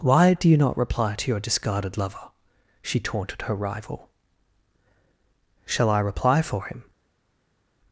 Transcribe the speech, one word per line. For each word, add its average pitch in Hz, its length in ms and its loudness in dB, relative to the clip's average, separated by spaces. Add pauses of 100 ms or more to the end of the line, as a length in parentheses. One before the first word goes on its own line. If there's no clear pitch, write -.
"Why 165 300 6
do 175 160 4
you 160 80 8
not 143 220 2
reply 117 340 0
to 110 180 -4
your 104 80 -2
discarded 101 560 -4
lover?" - 360 -6 (500)
she - 180 -4
taunted - 440 -6
her - 100 -4
rival. 101 560 -8 (1600)
"Shall 113 240 0
I 104 100 2
reply 127 400 2
for 101 280 -4
him? 120 180 -14 (1040)